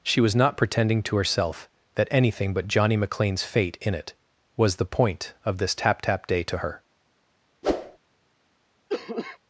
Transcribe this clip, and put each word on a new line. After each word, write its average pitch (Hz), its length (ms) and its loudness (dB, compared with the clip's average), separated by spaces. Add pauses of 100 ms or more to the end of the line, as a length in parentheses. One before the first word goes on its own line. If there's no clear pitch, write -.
She - 180 2
was 110 140 4
not 127 220 4
pretending 110 460 2
to - 120 -2
herself 92 540 -2 (260)
that 107 160 2
anything 110 420 2
but 92 140 -2
Johnny 107 300 2
McLean's 101 460 -2
fate 95 380 -2
in 104 120 -2
it - 200 -8 (440)
was 107 200 2
the - 80 0
point - 480 -2 (120)
of 98 120 -2
this 95 180 -2
Tap - 260 0
Tap - 260 -2
Day 87 160 0
to 87 160 -4
her. 82 240 -8 (2750)